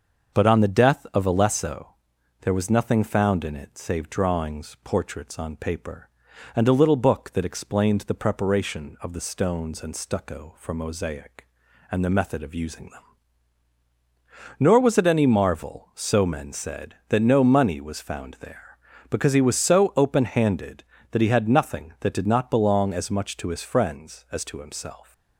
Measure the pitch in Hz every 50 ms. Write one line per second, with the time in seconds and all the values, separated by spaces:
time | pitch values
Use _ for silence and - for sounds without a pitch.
0 | _ _ _ _ _ _ _ 104 101 110 113 110 107 101 92 - 120 135 147 -
1 | _ - - 101 95 95 90 95 101 107 - - - 80 69 - - _ _ _
2 | _ _ _ _ _ _ _ _ - 98 92 92 90 - 110 117 - - 120 110
3 | 104 - - 104 104 101 98 87 80 78 73 71 71 - _ - - - 92 82
4 | 78 - - - 98 92 90 82 78 78 76 76 76 - - _ _ - - 92
5 | 82 - - - - _ - - 80 78 78 _ - - 85 82 _ 82 78 82
6 | - _ _ _ _ _ _ - - - - 117 113 123 131 131 156 156 151 127
7 | 110 139 110 - _ - _ 98 87 87 - - - _ 101 104 104 107 104 101
8 | - - - - - 110 101 - 101 95 98 101 95 - - 80 73 69 - _
9 | - 90 85 85 - - - - 98 90 87 85 82 80 78 - - 80 76 -
10 | - _ - 95 _ - 82 71 78 80 _ _ - - 82 80 80 80 80 82
11 | 87 80 76 69 - - _ - _ _ _ _ _ _ _ _ _ _ - 92
12 | 90 90 92 101 92 - - 78 76 73 85 85 82 78 - - - - - -
13 | _ _ _ _ _ _ _ _ _ _ _ _ _ _ _ _ _ _ _ _
14 | _ _ _ _ _ _ _ - - - - _ 131 160 214 247 254 240 214 -
15 | 180 175 165 160 147 131 113 101 98 92 85 78 73 69 - - _ _ _ -
16 | - - - 104 98 90 78 71 71 71 69 - - 80 73 - - - - _
17 | _ _ - 107 110 117 135 139 131 127 131 143 135 101 78 71 71 76 76 -
18 | - - 78 69 65 65 - _ - 76 - - - - - _ _ _ - -
19 | _ _ - 120 - 143 135 139 131 123 113 - - - 175 190 202 - _ 135
20 | 139 135 - 143 123 - - 123 113 107 95 - - - 82 - _ _ _ _
21 | _ _ - 113 113 107 123 120 110 107 127 147 147 - - 73 73 80 - _
22 | - 101 - 107 92 101 113 123 127 _ - 113 104 104 101 101 98 98 90 90
23 | 85 - 101 101 95 - - - - 90 85 - - - - 127 110 85 73 67
24 | - - - - _ _ - 82 - - - 71 71 76 - - - 73 - -
25 | _ _ _ _ _ _ _